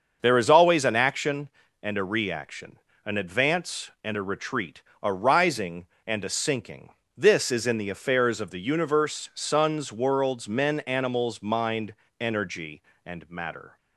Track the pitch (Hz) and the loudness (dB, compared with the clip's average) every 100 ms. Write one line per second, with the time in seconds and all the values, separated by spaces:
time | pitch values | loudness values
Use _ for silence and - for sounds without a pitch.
0 | _ _ 120 123 113 160 175 170 127 113 | _ _ 4 4 8 8 8 6 4 4
1 | 131 - 151 143 143 _ _ _ 104 101 | 2 2 -4 -4 -8 _ _ _ -4 -2
2 | 95 113 98 80 69 - - - _ _ | -2 -2 -2 -4 -8 -16 -18 -20 _ _
3 | 107 104 90 95 139 175 170 - - _ | -6 -4 -2 0 2 0 -4 -10 -12 _
4 | 107 107 98 95 - 127 85 - _ _ | -6 -6 -4 -6 -4 -6 -6 -12 _ _
5 | 104 92 120 160 180 113 90 85 90 _ | -4 0 2 4 2 0 -6 -8 -16 _
6 | - 107 95 - - 131 - 69 - _ | -6 -6 -4 -4 -2 -4 -6 -18 -20 _
7 | _ - 180 175 - 120 117 113 101 95 | _ 4 4 6 2 0 0 -2 -4 -4
8 | - 127 120 107 95 92 104 160 156 151 | 0 2 2 0 -6 -6 -4 -2 0 0
9 | 151 - - - - 151 156 151 135 107 | 0 -6 -12 -10 -2 0 2 -2 -8 -4
10 | 131 135 135 123 104 113 143 151 127 131 | 0 0 0 -4 -4 0 0 -2 -4 -4
11 | 131 123 120 110 104 113 113 113 107 - | -2 -2 -2 -4 -4 -2 0 -4 -6 -12
12 | _ _ 117 110 92 90 80 76 _ _ | _ _ -2 -2 -4 -8 -12 -14 _ _
13 | - 87 76 85 82 - - _ _ | -14 -14 -12 -10 -8 -10 -18 _ _